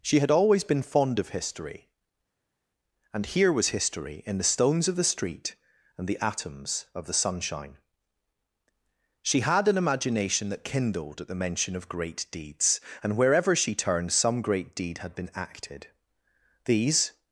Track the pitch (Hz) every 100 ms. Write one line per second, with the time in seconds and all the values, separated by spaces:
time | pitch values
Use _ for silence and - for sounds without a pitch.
0 | - 147 143 156 214 196 - 143 131 147
1 | 131 113 92 92 - - 78 - _ _
2 | _ _ _ _ _ _ _ _ _ _
3 | _ 107 101 180 190 139 - 101 - -
4 | 71 73 - 98 - - 127 165 165 175
5 | 175 - 92 73 - - _ _ _ -
6 | 90 104 107 - 82 69 69 - - 90
7 | 82 80 98 90 - 76 73 73 _ _
8 | _ _ _ _ _ _ _ _ _ _
9 | _ _ - 139 127 180 208 190 170 131
10 | 131 113 98 - 101 98 - 139 120 92
11 | 73 73 - 92 90 85 - 92 - 87
12 | 82 82 - 82 76 73 - - - -
13 | 104 104 127 156 185 170 - 107 - 85
14 | 87 - 117 120 107 98 73 - 90 85
15 | 92 90 90 95 90 - - 71 - _
16 | _ _ _ _ _ _ - 110 123 160
17 | - _ _